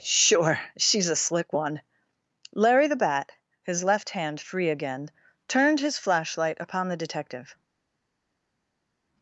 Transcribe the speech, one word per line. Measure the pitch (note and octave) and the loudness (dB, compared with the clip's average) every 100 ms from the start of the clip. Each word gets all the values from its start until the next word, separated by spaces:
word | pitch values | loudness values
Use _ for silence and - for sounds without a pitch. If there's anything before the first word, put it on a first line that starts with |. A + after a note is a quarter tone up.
"Sure, | - - - E3+ D#3+ - - - | 0 2 4 6 4 0 -4 -2
she's | - A3 F3 | 0 2 2
a | |
slick | D3+ - E3+ E3+ | 0 0 -2 0
one!" | E3+ D3+ D3+ _ _ _ _ _ _ - | -2 -2 -6 _ _ _ _ _ _ -12
Larry | - A3 B3+ D4 | 2 4 6 4
the | |
Bat, | C4+ F#3 C#3 - - _ _ | 2 2 0 -4 -16 _ _
his | - F3 | -6 -2
left | F#3 G#3 - | 0 0 -2
hand | G3 D#3 D3+ | -6 -4 -6
free | - F#3 E3+ | -8 -2 -2
again, | D3 C#3+ C3 D3 _ _ _ - | -2 -4 -6 -10 _ _ _ -4
turned | C4 C#4+ D4+ | 2 2 2
his | C#4+ - | -2 -4
flashlight | G3 E3+ D#3+ - D#3+ - | 0 0 -2 -4 -4 -4
upon | E3+ F#3 F#3 | -6 -6 -4
the | |
detective. | E3+ E3 D#3+ D3 B2 B2 - _ _ _ _ _ _ _ _ _ _ _ _ _ _ _ _ | -6 -6 -8 -8 -14 -16 -20 _ _ _ _ _ _ _ _ _ _ _ _ _ _ _ _